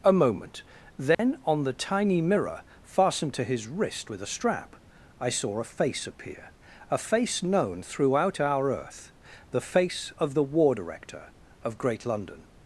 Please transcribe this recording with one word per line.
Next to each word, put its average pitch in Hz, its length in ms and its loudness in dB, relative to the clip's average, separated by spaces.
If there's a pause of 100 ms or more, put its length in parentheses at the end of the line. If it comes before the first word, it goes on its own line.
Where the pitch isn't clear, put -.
A 196 100 8
moment; 139 500 2 (340)
then 165 480 2
on 151 180 2
the 131 140 -2
tiny 196 440 2
mirror 160 420 0 (180)
fastened 170 540 2
to 131 80 -2
his 117 240 -2
wrist 165 440 -6
with 101 140 -8
a - 80 -10
strap, - 460 -4 (420)
I 127 100 -2
saw 110 300 -4
a 113 60 -4
face - 420 -4
appear - 480 -16 (340)
a 143 100 0
face - 440 0
known 135 400 0
throughout 147 560 0
our 139 340 0
Earth - 380 -10 (400)
the 127 100 0
face - 560 0
of 143 180 -2
the 147 100 4
War 139 320 4
Director 80 580 -10 (300)
of 113 160 -6
Great 120 260 -2
London. 98 420 -6 (180)